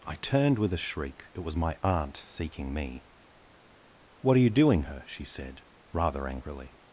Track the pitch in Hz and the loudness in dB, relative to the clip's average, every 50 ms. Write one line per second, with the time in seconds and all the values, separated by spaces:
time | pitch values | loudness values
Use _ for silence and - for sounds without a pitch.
0 | - 78 76 - - - 135 139 139 143 139 107 107 95 90 85 - - - 82 | -10 -10 -10 -8 -4 0 2 4 4 4 4 2 2 0 0 -2 -4 -6 -6 -6
1 | 73 69 69 - - - _ 95 87 82 78 85 85 82 78 - - 95 92 82 | -6 -6 -8 -14 -20 -14 _ -8 -6 -4 -2 0 0 0 0 0 0 0 2 0
2 | 73 69 - - - - - - 85 78 - - 69 65 71 78 71 64 64 64 | -2 -4 -8 -14 -14 -12 -6 -6 -6 -6 -6 -8 -8 -6 -4 -4 -6 -6 -8 -12
3 | - - - - - _ _ - - - - _ - _ - _ _ _ - _ | -16 -20 -20 -20 -20 _ _ -20 -20 -20 -20 _ -20 _ -20 _ _ _ -20 _
4 | - _ - - - 127 131 127 127 117 104 139 156 151 110 80 67 - 73 67 | -20 _ -18 -2 2 4 6 6 6 6 6 6 6 6 6 4 2 -2 -8 -12
5 | - - - - 73 - - - 67 65 65 - - - - - _ - - 85 | -12 -14 -12 -12 -10 -10 -10 -10 -10 -12 -14 -16 -20 -20 -20 -20 _ -6 -2 0
6 | 85 80 71 69 67 67 65 65 67 76 71 67 65 64 - - _ _ | 0 0 0 -2 -6 -6 -6 -8 -10 -10 -12 -12 -14 -16 -18 -20 _ _